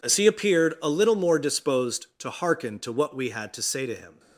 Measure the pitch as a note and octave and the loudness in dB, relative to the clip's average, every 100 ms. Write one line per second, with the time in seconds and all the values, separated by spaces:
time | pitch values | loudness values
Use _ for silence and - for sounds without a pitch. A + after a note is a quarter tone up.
0 | B2 - G#3 G#3+ G#3 E3+ E3 D#3+ D#3 D#3 | 0 4 4 4 2 4 2 0 -2 2
1 | A3 G#3+ F3 D#3+ C#3 - D3 B2+ B2 - | 2 2 2 2 2 -2 0 0 0 -4
2 | - _ C3+ - F3 D#3+ A#2+ G#2 B2 A#2 | -10 _ -12 -4 0 0 -2 -8 -6 -2
3 | D3 C3 B2 G#2+ G#2+ - - C3+ C3 G2+ | -2 -2 -6 -6 -10 -6 -4 -4 -6 -8
4 | F2+ D#2 _ | -12 -20 _